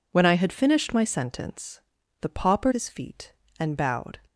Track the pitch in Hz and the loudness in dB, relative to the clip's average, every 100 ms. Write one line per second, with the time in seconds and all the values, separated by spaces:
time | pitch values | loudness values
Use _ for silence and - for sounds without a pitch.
0 | _ 180 180 175 185 - 277 302 - 226 | _ 4 6 4 0 2 2 2 2 0
1 | 220 - 123 - - - - - _ _ | 0 -2 -6 -6 -10 -12 -18 -18 _ _
2 | _ _ 151 - 185 202 262 247 - - | _ _ -8 -2 0 2 2 -2 -6 -10
3 | 127 - - _ _ _ 160 147 139 120 | -12 -14 -20 _ _ _ -4 -2 -2 -2
4 | - - _ | -6 -18 _